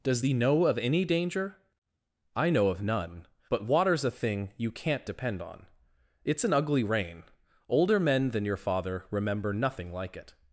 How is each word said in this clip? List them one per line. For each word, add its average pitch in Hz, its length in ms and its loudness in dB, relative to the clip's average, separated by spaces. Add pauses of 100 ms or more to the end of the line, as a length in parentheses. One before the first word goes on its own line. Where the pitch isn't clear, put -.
"Does 127 200 0
thee 143 120 2
know 139 340 4
of 117 120 2
any 143 260 2
danger?" 175 520 -2 (800)
"I 156 140 2
know 104 180 4
of 90 120 -2
none, 87 460 -4 (220)
but 113 160 -2
water's 156 400 2
a 123 60 2
thing 101 460 -4
you 117 140 -2
can't - 340 -4
depend 104 380 -6
on. 85 240 -14 (580)
It's 156 200 -2
an 196 80 2
ugly 147 300 2
rain; 92 420 -4 (440)
older 180 300 4
men 135 320 2
than 107 140 -2
your 101 120 0
father 92 540 -2
remember 104 420 -2
nothing 104 400 -4
like 92 220 -8
it." 80 200 -18 (180)